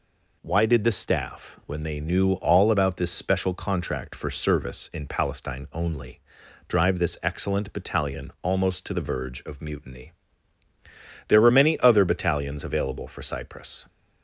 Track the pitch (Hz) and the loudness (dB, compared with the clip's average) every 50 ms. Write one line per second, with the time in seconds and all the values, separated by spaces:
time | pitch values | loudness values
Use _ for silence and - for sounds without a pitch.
0 | _ _ _ _ _ _ _ _ - - - 101 113 110 120 117 104 117 107 - | _ _ _ _ _ _ _ _ -6 0 2 2 4 4 4 2 4 2 2 2
1 | - - 90 73 65 65 - - - - - - _ - 73 76 78 80 76 73 | 2 2 0 -2 -2 -6 -12 -16 -18 -20 -20 -20 _ -8 -6 -6 -4 -4 -4 -4
2 | 76 80 90 95 95 95 92 - - 78 85 92 101 110 107 98 95 95 92 - | -2 0 2 2 4 2 2 0 2 4 4 6 6 4 4 2 2 0 0 0
3 | 90 - - - - - 95 90 - 95 90 - - 101 98 87 87 - 73 67 | 0 2 2 0 2 0 -2 0 0 -4 -4 -2 -4 -2 -2 -2 -2 -4 -6 -6
4 | 82 - - - - 71 - - - 95 90 78 - - - - - - - 82 | -6 -12 -12 -8 -6 -2 0 2 2 2 2 0 0 -2 -2 -2 -2 -2 -4 -8
5 | 73 - - - 78 69 67 - - 67 64 67 69 - - 85 85 85 80 67 | -8 -6 -2 -2 -2 -2 -2 -4 -4 -4 -8 -8 -10 -10 -6 -4 -2 -2 -2 -4
6 | 65 71 - _ _ _ - - - - - - _ _ - 87 87 95 95 87 | -8 -12 -14 _ _ _ -20 -20 -20 -20 -20 -20 _ _ 0 2 2 2 2 0
7 | 87 82 - - - 87 - - - 101 98 101 95 - _ 95 - - - 82 | 0 0 0 -2 -2 -6 -4 -4 -4 -2 -2 -4 -4 -6 _ -8 -8 -4 -2 -2
8 | 76 71 69 69 67 67 - _ - 87 95 95 95 95 92 - _ - 95 85 | -2 -2 -6 -8 -10 -12 -14 _ -2 -2 0 2 0 0 -2 -2 _ -4 -4 -4
9 | 73 - 67 64 64 64 65 - - 78 73 69 76 76 76 71 _ 67 65 62 | -2 -2 -4 -4 -4 -6 -8 -10 -10 -10 -12 -10 -8 -8 -8 -10 _ -14 -14 -14
10 | 71 82 _ _ _ _ _ _ _ _ _ _ _ _ _ _ _ - - - | -16 -18 _ _ _ _ _ _ _ _ _ _ _ _ _ _ _ -20 -20 -20
11 | - - - - - - 107 107 113 120 120 135 143 160 165 - - 123 110 104 | -20 -20 -20 -20 0 4 6 8 8 8 6 6 4 4 2 4 4 6 6 6
12 | 98 87 87 - - 87 76 73 71 69 71 71 73 73 76 78 71 67 67 69 | 4 4 2 0 0 0 0 0 -2 -4 -4 -4 -4 -2 -2 -2 -2 -2 -4 -6
13 | 64 62 - 69 67 - 69 65 62 - - - - - - - - - _ _ | -8 -10 -10 -6 -6 -6 -6 -6 -10 -12 -16 -10 -6 -6 -6 -6 -6 -10 _ _
14 | _ _ _ _ | _ _ _ _